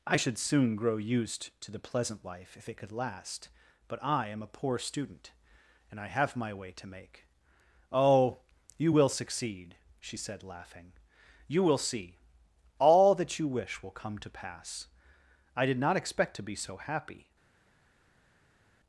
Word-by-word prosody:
"I - - +4
should 135 -6 +1
soon 130 -4 +3
grow 115 +1 +1
used 110 +1 -3
to - - -13
the - - -10
pleasant 120 -4 -4
life 90 -1 -14
if - - -16
it 115 - -11
could 110 -3 -15
last, 115 -7 -7 0.4
but - - -8
I 145 -7 0
am 105 +1 -9
a 105 - -12
poor 125 +4 -3
student, 120 - -7 0.6
and 105 - -13
I 105 - -9
have 135 +4 0
my 110 -3 -5
way 95 -2 -12
to 95 - -16
make." 95 -6 -19 0.6
"Oh! 130 -1 +6 0.4
you 160 +4 +3
will 145 -3 +7
succeed," 100 -8 -5 0.2
she - - -11
said 90 - -8
laughing. 90 -1 -17 0.6
"You 180 +7 +2
will 150 -6 +5
see. 90 -10 -4 0.6
All 190 +5 +9
that 175 -3 -3
you 155 - 0
wish 125 -4 -5
will 95 0 -15
come 105 -1 -9
to 100 - -13
pass. - - -11 0.7
I 125 - +2
did 135 -1 +2
not 140 +4 +3
expect - - -1
to - - -9
be - - -9
so - - -7
happy." - - -8
120 Hz, 165 wpm, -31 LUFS, 100-135 Hz, 0.7 s, All